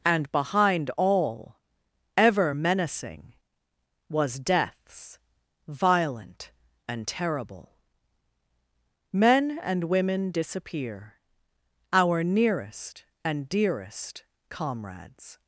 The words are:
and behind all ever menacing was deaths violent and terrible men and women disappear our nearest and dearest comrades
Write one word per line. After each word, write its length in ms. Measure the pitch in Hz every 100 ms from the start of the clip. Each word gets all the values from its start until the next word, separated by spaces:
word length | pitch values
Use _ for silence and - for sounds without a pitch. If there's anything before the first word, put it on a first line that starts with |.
and 280 | 170 165 139
behind 600 | 147 139 202 208 175 139 -
all 600 | 185 196 143 113 - - _ _ _ _ _ -
ever 360 | 226 202 165
menacing 840 | 143 165 190 165 - 117 80 - _ _ _ _ _ _ _ _
was 300 | 156 143 131
deaths 800 | 131 180 117 _ _ - - - _ _ _ _ -
violent 840 | 143 185 180 160 117 90 - - _ _ _ -
and 200 | 120 107
terrible 680 | - 175 147 104 95 - _ _ _ _ _ _ _ _ _ _ _ _ _ _
men 460 | 190 226 262 294 294
and 220 | - 185
women 460 | 165 185 190 190 190
disappear 840 | 170 160 190 - 160 123 101 104 _ _ _ _ _ _ _ _
our 300 | 185 175 170
nearest 800 | 170 202 233 170 101 - - - _ _
and 260 | 160 147 139
dearest 760 | 196 208 123 95 - - - _ _ _
comrades 880 | - 151 117 101 92 82 - - -